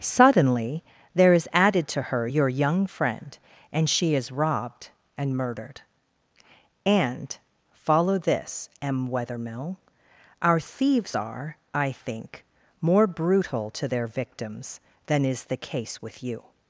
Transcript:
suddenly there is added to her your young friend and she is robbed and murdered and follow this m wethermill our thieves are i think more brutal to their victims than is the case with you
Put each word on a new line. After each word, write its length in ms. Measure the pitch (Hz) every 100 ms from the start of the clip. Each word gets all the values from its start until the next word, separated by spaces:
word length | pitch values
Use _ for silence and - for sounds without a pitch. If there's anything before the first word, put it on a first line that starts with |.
suddenly 800 | - - 254 254 139 120 113 156 _ _ _
there 220 | 165 185
is 120 | 175 -
added 340 | 175 196 190 156
to 120 | 147
her 260 | 123 127
your 220 | 117 147 135
young 400 | 131 143 175 196
friend 500 | - 135 110 117 - _ - _
and 160 | 160 156
she 260 | - 170
is 160 | 143 120
robbed 600 | 131 156 123 120 _ - _ _ -
and 180 | 139
murdered 460 | 131 123 113 117 - _ _ _ _ _ _ _ - _ _
and 520 | 196 202 131 127 135 - _ _ _
follow 420 | _ - 156 180 190
this 520 | 160 120 - - - _
m 280 | 143 131 127
wethermill 680 | 123 120 120 117 113 151 185 _ _ _ _ _ _
our 200 | 175 165
thieves 560 | - - 277 262 190
are 420 | 113 110 113 151 - _
i 180 | 143 139
think 540 | 127 - 113 - - _ _ _ _
more 280 | 165 190 214
brutal 640 | 160 165 190 180 120 107
to 180 | - 135
their 180 | 123 113
victims 760 | 131 120 - 110 110 - - _ _ -
than 180 | 147
is 200 | 135 127
the 120 | - 131
case 460 | - 139 113 -
with 200 | 110 -
you 220 | 123 113 _ _